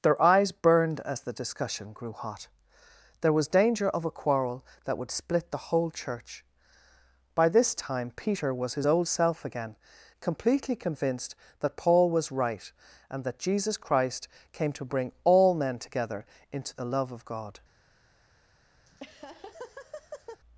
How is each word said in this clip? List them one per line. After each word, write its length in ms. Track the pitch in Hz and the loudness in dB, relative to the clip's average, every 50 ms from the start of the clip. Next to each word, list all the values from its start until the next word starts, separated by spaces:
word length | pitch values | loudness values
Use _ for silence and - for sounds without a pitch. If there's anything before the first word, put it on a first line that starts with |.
| - | 4
Their 180 | 156 147 - | 4 4 6
eyes 300 | 156 170 185 196 202 190 | 6 6 6 6 4 0
burned 480 | - _ - 165 165 165 165 160 156 127 | -4 _ 4 6 6 6 4 2 -2 -6
as 200 | - - 135 - | -6 -6 -8 -6
the 120 | _ 127 117 | _ -10 -8
discussion 600 | - 123 - - - 135 - - - 104 104 104 | -8 -8 -10 -6 -8 -6 -6 -6 -10 -10 -14 -12
grew 180 | - 123 117 | -12 -12 -12
hot. 360 | 107 - - 110 104 - - - _ _ _ _ _ _ - - - - _ _ _ _ | -10 -8 -10 -10 -10 -12 -16 -20 _ _ _ _ _ _ -20 -20 -20 -20 _ _ _ _
There 120 | - 160 151 | 2 2 4
was 140 | 156 147 | 4 2
danger 420 | - - 185 208 233 233 214 202 190 | 4 4 4 4 4 2 0 -2 -2
of 140 | - 170 160 | -2 -2 -4
a 80 | 160 | -4
quarrel 540 | - - - 151 143 135 131 123 123 131 - - - _ _ | -8 -2 0 2 2 2 0 -2 -4 -8 -12 -20 -20 _ _
that 120 | - 127 | -4 -4
would 140 | - 127 120 | -4 -4 -8
split 400 | - - _ - 170 170 165 _ | -8 -10 _ -2 -2 -2 -2 _
the 180 | - 139 - - | -8 -8 -4 0
whole 220 | 165 165 170 165 | 0 0 0 0
Church. 520 | - - - - 123 117 - - - - _ _ _ _ _ _ _ _ _ _ _ _ _ _ _ _ _ _ _ | -6 -10 -8 -8 -8 -8 -10 -18 -20 -20 _ _ _ _ _ _ _ _ _ _ _ _ _ _ _ _ _ _ _
By 140 | - 165 170 | 4 4 6
this 260 | 170 226 254 - - | 6 6 4 4 -2
time 340 | - - - 135 127 120 120 | -6 -6 -4 -4 -4 -4 -6
Peter 420 | - - - 214 208 - 156 135 | -8 -6 -2 -2 -2 0 -2 -2
was 220 | 131 123 123 120 - | -2 -2 -4 -4 -2
his 140 | 147 135 | 0 2
old 240 | 143 156 175 175 - | 2 4 2 2 0
self 360 | - - 170 170 160 - - | 0 2 2 0 0 -2 -10
again, 300 | 131 - 123 113 113 110 _ _ - - - - - _ _ | -10 -8 -8 -8 -10 -12 _ _ -20 -20 -20 -20 -20 _ _
completely 560 | - 180 160 - - 233 269 277 - - 247 | -6 -4 -4 0 0 0 0 2 0 -4 -6
convinced 580 | - - 175 151 - 156 135 127 123 - - - _ - - _ _ | -4 -4 -6 -4 -2 -2 -4 -2 -4 -10 -14 -16 _ -20 -20 _ _
that 180 | - 143 _ | -6 -6 _
Paul 340 | - - 175 175 175 180 175 | -2 2 4 6 6 6 4
was 200 | 165 165 156 - | 2 0 -2 -2
right, 400 | 135 131 127 117 110 95 - - _ _ - - - _ _ _ | -2 -2 -2 -2 -2 -6 -12 -20 _ _ -20 -20 -20 _ _ _
and 140 | 135 135 123 | -10 -6 -6
that 140 | 127 120 _ | -6 -8 _
Jesus 380 | - 185 196 208 196 214 208 | -2 -2 -2 0 -2 -4 -6
Christ 520 | - - - 147 131 131 127 - - - _ _ - _ _ | -8 -2 0 2 2 2 0 -4 -10 -16 _ _ -20 _ _
came 180 | - - 160 147 | -8 -4 -4 -4
to 120 | 139 - 139 | -4 -6 -8
bring 260 | 127 - 131 127 123 _ _ _ | -4 -4 -4 -4 -4 _ _ _
all 280 | 175 185 185 190 185 | 6 6 8 6 6
men 280 | 180 160 139 131 123 117 | 4 2 -2 -2 -4 -6
together 440 | - - - 131 117 107 113 101 - _ - _ _ _ | -10 -6 -4 -4 -4 -2 -6 -10 -10 _ -20 _ _ _
into 240 | - 143 131 - - | -10 -10 -10 -10 -10
the 80 | - 123 | -8 -6
love 260 | 123 123 135 131 127 | -4 -2 -2 -2 -4
of 140 | 123 113 _ | -8 -16 _
God. 340 | - 117 110 110 104 101 - _ _ _ _ _ _ _ _ _ _ _ _ _ _ _ _ _ _ _ _ _ _ _ _ _ _ _ _ 277 - - - - 269 330 - - 440 - 659 523 415 _ 539 523 _ - 587 _ _ 622 508 _ - 453 _ _ _ _ | -10 -10 -10 -10 -12 -16 -20 _ _ _ _ _ _ _ _ _ _ _ _ _ _ _ _ _ _ _ _ _ _ _ _ _ _ _ _ -20 -20 -18 -20 -20 -20 -18 -20 -20 -20 -16 -16 -18 -16 _ -20 -18 _ -20 -20 _ _ -18 -16 _ -16 -18 _ _ _ _